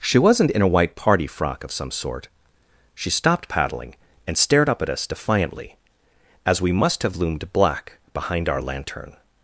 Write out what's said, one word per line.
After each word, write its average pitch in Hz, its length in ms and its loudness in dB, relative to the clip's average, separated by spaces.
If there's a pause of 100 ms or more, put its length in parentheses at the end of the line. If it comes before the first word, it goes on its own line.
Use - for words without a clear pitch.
She - 160 0
wasn't 180 340 4
in 104 120 0
a 98 60 4
white 87 280 2
party 90 320 2
frock 67 360 -6
of 69 80 -12
some 67 200 -8
sort 65 380 -8 (680)
She - 140 -6
stopped - 380 0
paddling 62 480 -4 (300)
and 85 120 -2
stared 143 320 4
up - 120 -2
at 73 80 -2
us - 160 -6
defiantly - 720 -2 (680)
as 90 160 2
we 90 100 2
must - 320 0
have 95 140 -4
loomed 82 360 -4
black 87 440 0 (160)
behind 85 360 -4
our 69 120 -2
lantern. 67 520 -10 (300)